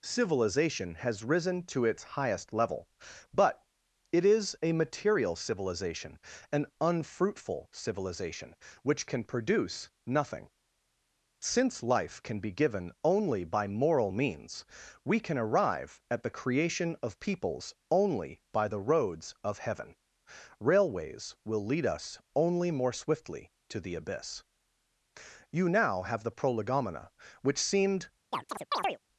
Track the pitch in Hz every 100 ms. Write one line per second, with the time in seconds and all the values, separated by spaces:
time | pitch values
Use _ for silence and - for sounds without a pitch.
0 | - - 220 139 110 117 160 - 90 82
1 | 123 104 110 175 175 180 175 135 117 104
2 | - - 135 92 - 110 113 78 - _
3 | - - - - 180 - _ _ _ _
4 | _ 170 190 220 196 - 165 165 160 -
5 | 208 208 98 85 - 101 95 87 90 80
6 | 78 - - - - 147 147 _ 160 170
7 | 156 - 196 - - 90 - - - 101
8 | 95 87 87 - - - - - 131 147
9 | - 127 110 123 113 208 98 - - _
10 | - 143 - - - _ _ _ _ _
11 | _ _ _ _ - 240 262 - 117 120
12 | 85 - - 107 107 92 147 104 87 -
13 | 156 196 202 107 85 107 101 101 147 151
14 | 101 95 139 80 - - - - - -
15 | - 214 - 143 110 151 170 78 69 -
16 | _ 120 117 - 131 127 165 - 170 165
17 | 120 - - 185 95 67 - - _ 180
18 | 202 123 71 - _ 110 107 101 101 160
19 | 110 82 - - 104 104 - 104 - -
20 | _ _ - - - - 113 190 185 92
21 | 78 - - - 107 110 101 156 120 73
22 | - - _ 139 170 175 175 143 123 120
23 | - 156 - - - _ _ 107 90 85
24 | 82 87 - - _ _ _ _ _ _
25 | _ - - - _ 156 180 196 180 92
26 | 92 113 110 - 139 117 104 135 113 71
27 | - _ - - 131 135 - 196 196 190
28 | - _ _ - - - - - 381 -
29 | _